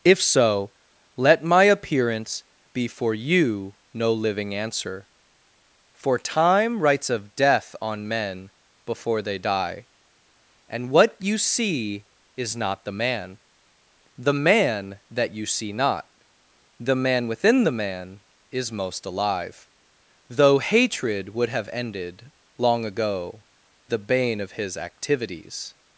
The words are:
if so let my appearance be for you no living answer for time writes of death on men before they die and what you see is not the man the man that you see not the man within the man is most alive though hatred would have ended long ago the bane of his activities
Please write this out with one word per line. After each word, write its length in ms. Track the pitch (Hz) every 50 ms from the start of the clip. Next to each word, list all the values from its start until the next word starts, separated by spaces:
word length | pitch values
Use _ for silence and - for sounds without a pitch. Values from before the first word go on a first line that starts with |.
| _
if 180 | 170 190 185
so 500 | - - - 139 120 110 104 101 101 104 _ _ _ _ _ _ _ _ _
let 280 | - 127 139 165 - 156
my 220 | 165 175 185 196
appearance 800 | 202 202 202 - - 156 131 120 117 113 110 110 - - - _ _ _ _ _ _ _
be 140 | 123 123
for 260 | 117 - - 123 113 110
you 640 | 107 117 143 175 185 156 123 104 101 98 98 101 _ _ _
no 200 | - 113 117 113
living 420 | 113 110 110 110 101 101 104 101 101
answer 540 | 101 107 113 - - - 98 92 98 95 _ _ _ _ _ _ _ _ _ _ _ _ _ _ _ _ _
for 260 | _ _ - 139 127 117
time 600 | - - - 156 165 175 185 202 220 233 240 214
writes 320 | 156 147 143 139 - -
of 240 | 123 107 101 101 _
death 400 | - 135 139 131 110 - - - -
on 260 | - 110 107 104 104
men 460 | 107 113 113 107 98 92 92 95 98 _ _ _ _ _ _ _
before 360 | - 113 - - 117 113 107
they 180 | 98 107 101 92
die 480 | 92 107 98 95 92 87 90 90 120 _ _ _ _ _ _ _ _ _ _ _ _ _ _ _ _ _
and 200 | 117 120 123 123
what 280 | 131 165 208 226 - _
you 180 | 185 196 214
see 680 | 208 - - - - 233 208 165 127 110 104 101 101 - _ _ _ _ _ _
is 180 | - 123 110 107
not 300 | 117 113 95 98 - _
the 80 | 104
man 460 | 98 101 117 127 123 107 90 92 95 _ _ _ _ _ _ _ _ _ _ _ _ _ _ _ _
the 180 | - 123 143 143
man 680 | 143 143 165 208 233 185 131 110 101 98 98 98 101 _ _
that 220 | 117 120 117 -
you 120 | 95 110 107
see 280 | - - - 113 104
not 340 | 101 113 135 139 107 80 - _ _ _ _ _ _ _ _ _ _ _ _ _ _ _
the 160 | 123 135 131
man 320 | 131 131 131 127 123 120
within 380 | 113 113 - - 208 254 269 226
the 100 | 165 127
man 460 | 113 104 98 92 92 90 92 95 104 _ _ _ _ _ _
is 180 | - 127 127 110
most 340 | 113 101 95 92 - - -
alive 640 | 95 90 98 104 104 98 90 87 92 - - - _ _ _ _ _ _ _ _ _ _ _ _ _
though 300 | 123 123 143 139 139 135
hatred 720 | - - 196 233 254 240 - - - 117 104 98 95 98
would 180 | 104 117 120 113
have 200 | 123 120 104 -
ended 580 | - 120 123 117 98 98 90 87 90 95 117 135 _ _ _ _ _
long 280 | - 123 120 117 117 113
ago 580 | 107 95 113 110 107 101 92 87 90 - 107 _ _ _ _ _ _ _ _ _ _
the 100 | 117 110
bane 400 | 101 104 127 127 127 120 113 104
of 140 | 101 95
his 240 | - - 104 95 87
activities 1000 | 82 80 87 _ _ - - 147 127 117 92 90 80 76 - - - - - - _ _ _ _